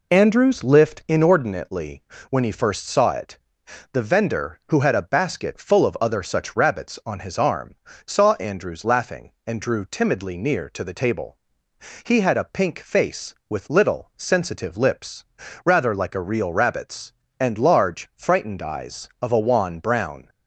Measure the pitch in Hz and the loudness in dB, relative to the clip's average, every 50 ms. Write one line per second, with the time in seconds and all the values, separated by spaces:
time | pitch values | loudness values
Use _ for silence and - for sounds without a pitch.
0 | _ _ 175 185 208 220 202 240 254 269 254 - - 123 143 151 151 147 - - | _ _ 4 6 6 6 6 4 4 4 2 0 2 6 8 8 6 6 2 -14
1 | - - 156 160 156 170 190 170 127 107 95 87 - _ 98 90 80 73 71 69 | -4 0 2 4 6 6 6 4 2 -2 -4 -6 -6 _ -6 -6 -6 -6 -10 -14
2 | _ _ - - - _ - 131 123 110 95 - 123 107 95 - - - - 143 | _ _ -20 -20 -10 _ -2 0 0 0 0 0 0 0 0 -2 -8 -2 2 2
3 | 123 101 69 58 - - - _ _ _ _ _ _ - - - - _ - 131 | 2 2 2 -2 -10 -12 -20 _ _ _ _ _ _ -20 -20 -20 -20 _ -4 -4
4 | 110 107 170 208 220 160 110 78 73 76 - _ _ - 165 147 131 143 120 104 | 0 2 2 2 2 0 -2 -4 -4 -6 -10 _ _ 0 0 2 2 2 2 0
5 | 87 _ - 147 185 170 - - - 82 - - - - 202 202 143 120 90 - | 0 _ 0 0 0 -2 -6 -8 -8 -8 -8 -10 0 2 4 4 4 2 0 0
6 | 113 113 110 101 92 - - 92 - - - 107 135 156 - 80 - - - - | -2 -2 -2 -4 -6 -4 -4 -4 -4 -2 0 2 2 2 0 -2 -12 -14 -16 -12
7 | _ 113 104 92 90 95 87 110 127 147 101 71 60 - - _ _ - - - | _ -10 -10 -8 -10 -8 -2 0 0 0 0 -4 -8 -14 -20 _ _ -20 -20 -20
8 | _ - - - 202 208 214 - 92 104 98 90 87 90 82 80 - 110 120 123 | _ -4 2 4 4 4 4 0 -4 -8 -8 -8 -8 -10 -10 -6 0 0 0 0
9 | 117 - - 60 58 - _ _ _ 113 117 110 - 120 117 107 95 _ - - | 0 -6 -14 -16 -16 -20 _ _ _ -8 -8 -6 -4 -4 -4 -4 -4 _ -4 -2
10 | 233 208 131 95 98 95 90 87 101 147 135 92 76 - _ - 101 90 87 - | 0 0 0 -2 -4 -10 -8 -4 -4 -2 -2 -2 -4 -10 _ -10 -10 -10 -6 -2
11 | 117 123 107 - 69 57 _ _ _ _ _ _ _ _ _ _ - - - - | -2 -2 -2 -4 -8 -12 _ _ _ _ _ _ _ _ _ _ -20 -20 -20 -20
12 | _ - 240 233 190 180 139 113 92 _ - - 190 175 - - - - - 202 | _ 0 0 2 2 2 0 0 -2 _ -2 -2 -2 -2 -2 -8 -14 -2 0 0
13 | - - - - - - _ _ _ _ 107 98 - - 139 185 208 120 85 65 | 0 0 -6 -12 -16 -16 _ _ _ _ -6 -6 -4 0 2 2 2 2 0 -4
14 | - _ _ _ - - 190 180 170 - - - - 87 90 101 127 123 - _ | -10 _ _ _ -2 -2 0 0 0 -6 -8 -8 -8 -8 -4 0 0 0 0 _
15 | - - - - _ _ _ - - - - - _ 170 180 170 143 120 104 95 | -12 -16 -16 -18 _ _ _ -20 -20 -20 -20 -2 _ 2 2 4 2 0 -2 -2
16 | 92 90 - 98 90 90 110 110 101 87 82 95 117 117 - - - _ - - | -4 -4 -4 -6 -4 -4 -2 -2 -2 -2 0 0 0 0 0 -4 -10 _ -16 -16
17 | - - _ _ _ _ _ _ 131 123 107 107 123 160 175 127 104 90 85 - | -16 -20 _ _ _ _ _ _ -4 -2 -2 2 2 4 4 4 4 2 -2 -8
18 | - _ _ _ - - 180 190 - 110 101 85 87 78 78 69 64 - - - | -18 _ _ _ 0 0 0 0 0 -6 -10 -8 -8 -8 -8 -8 -10 -12 -16 -18
19 | - _ _ _ - 113 120 113 107 117 123 113 98 90 85 82 - 110 120 117 | -18 _ _ _ -4 0 0 0 2 2 0 0 0 -2 -6 -6 -2 -2 -2 -2
20 | 98 78 73 65 - _ _ _ _ | -2 -6 -10 -16 -20 _ _ _ _